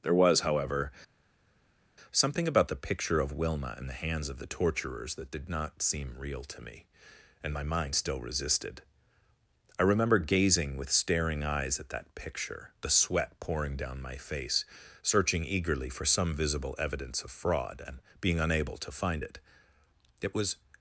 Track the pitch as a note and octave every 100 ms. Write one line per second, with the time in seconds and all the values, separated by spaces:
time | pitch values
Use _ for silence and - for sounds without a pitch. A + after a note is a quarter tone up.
0 | D#2 F2 F2+ D#2+ E2 D2 C#2 C#2+ C#2 -
1 | - _ _ _ _ _ _ _ _ -
2 | - - C#3 C#3+ E3 A#2+ - C#2 - F#2+
3 | - E2 C2+ C#2 D#2+ D#2 B1+ A1 C2 B1+
4 | D#2+ D#2+ D2 C2 - - F2 D#2 C2 A#1+
5 | A#1 - D#2+ D#2 C#2 E2 D#2 _ - D2+
6 | C2+ B1+ C#2+ C2 B1+ - A#1 A1 _ _
7 | - - - _ D2+ D2 C#2+ E2+ D2 C#2
8 | - C2+ A#1+ - D2 - - - _ _
9 | _ _ _ _ _ _ _ - F#2+ G#2+
10 | A#2 A2 D#2 F#2+ F#2+ E2+ C#2+ C2+ C2+ -
11 | - E2+ D#2+ D2+ D2 D2 C2+ - - -
12 | - - - - - - - _ D2 -
13 | - F2 - _ - D#2 D2 C2+ B1+ C2
14 | C2 B1+ - D2+ B1 - - - - -
15 | - G#2+ F#2 E2+ E2 F#2+ E2 C#2+ C2 -
16 | C#2+ - E2+ D2 D2+ C#2+ C2+ - D2+ C2+
17 | C2 A#1+ - - - D#2+ G#1+ - - C#2+
18 | _ - F#2+ E2 D#2+ D#2+ D2 - - -
19 | F#2 D#2 - - _ - _ _ _ _
20 | _ _ G2+ A2 G2+ - _ -